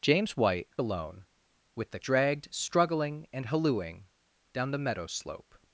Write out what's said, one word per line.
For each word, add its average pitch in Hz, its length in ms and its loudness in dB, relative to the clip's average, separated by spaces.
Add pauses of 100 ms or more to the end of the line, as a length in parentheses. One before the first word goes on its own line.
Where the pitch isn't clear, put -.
James 185 340 2
White 95 320 2 (120)
alone 92 460 -4 (500)
with 117 160 -6
the - 80 -8
Dragged 139 500 2
struggling 156 840 0
and 131 120 -6
hallooing 110 580 0 (500)
down 127 180 -2
the 143 60 -2
meadow 107 280 -2
slope. - 500 -10 (180)